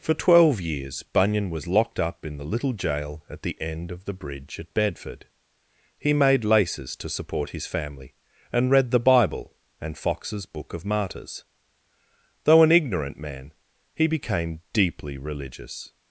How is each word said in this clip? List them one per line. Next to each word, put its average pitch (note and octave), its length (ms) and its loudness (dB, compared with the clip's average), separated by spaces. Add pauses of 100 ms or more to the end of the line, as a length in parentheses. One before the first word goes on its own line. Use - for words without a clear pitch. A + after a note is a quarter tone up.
For D#3 140 0
twelve E3 440 6
years C#2+ 440 -4
Bunyan G2+ 480 2
was D#2+ 160 -4
locked G2 320 2
up E2+ 260 -2
in D2+ 120 -6
the C#2+ 60 -8
little A#2 300 -2
jail D2+ 560 -4
at D2+ 140 -12
the E2+ 180 -4
end E2 300 -6
of F2+ 140 -10
the G2+ 80 -4
bridge C#2 460 -10
at - 140 -12
Bedford. F#2 540 -4 (720)
He D3 120 0
made C3+ 320 4
laces G#2+ 520 0
to - 120 -10
support D#2 440 -4
his E2 160 -8
family, C#2+ 480 -6 (360)
and B2+ 200 0
read C3 180 4
the A#2+ 100 2
Bible A#2 540 2 (260)
and D#2+ 160 -6
Fox's - 520 -4
Book - 260 -10
of E2+ 100 -8
Martyrs. G2 600 -4 (1000)
Though D#3+ 180 8
an D#3+ 80 6
ignorant G2+ 460 0
man, C#2 360 -8 (400)
he D#3+ 140 0
became F2 540 -2 (120)
deeply D#2 460 0
religious. C#2 760 -10 (180)